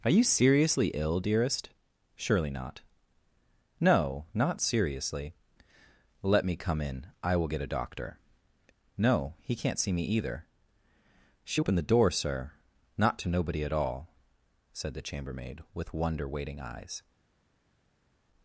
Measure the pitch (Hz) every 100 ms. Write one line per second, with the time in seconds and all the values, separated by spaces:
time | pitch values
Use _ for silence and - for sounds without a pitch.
0 | 117 185 247 - 127 139 156 - 101 76
1 | 78 90 95 107 123 - - _ _ _
2 | _ - - 101 76 65 64 - - _
3 | _ _ _ _ _ _ _ _ - 127
4 | 71 69 80 101 147 - - 117 82 67
5 | - 73 73 - _ _ - - - _
6 | _ _ 98 101 92 87 - 78 71 65
7 | 69 - 90 90 80 73 69 67 60 -
8 | 58 - _ _ _ _ _ _ _ -
9 | 113 104 71 - - 120 127 - - 87
10 | 78 110 67 58 - _ _ _ _ _
11 | _ _ _ _ - - - 90 76 117
12 | 98 - 76 67 67 - _ _ _ -
13 | 107 - 90 87 80 76 73 76 67 64
14 | 80 _ _ _ _ _ _ - - -
15 | - 73 67 65 64 - - 85 82 78
16 | 82 80 69 71 71 71 62 60 - -
17 | _ _ _ _ _ _ _ _ _ _
18 | _ _ _ _